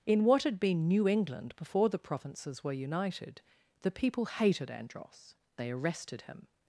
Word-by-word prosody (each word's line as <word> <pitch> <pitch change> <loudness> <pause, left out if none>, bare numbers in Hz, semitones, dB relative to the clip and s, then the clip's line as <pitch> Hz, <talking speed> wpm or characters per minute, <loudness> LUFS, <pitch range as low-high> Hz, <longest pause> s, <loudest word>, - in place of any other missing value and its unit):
In 215 0 +5
what 265 +3 +8
had 270 -10 -1
been 180 -5 +2
New 200 +3 +5
England 175 - 0
before 195 +7 +2
the 195 -4 -3
provinces 140 -1 -9
were 145 -2 -3
united, 165 +8 -5 0.4
the 190 - 0
people 245 +2 -1
hated 195 - +1
Andros. 115 0 -14 0.2
They 120 0 -5
arrested 150 +7 -4
him. - - -17
185 Hz, 160 wpm, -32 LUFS, 140-215 Hz, 0.4 s, what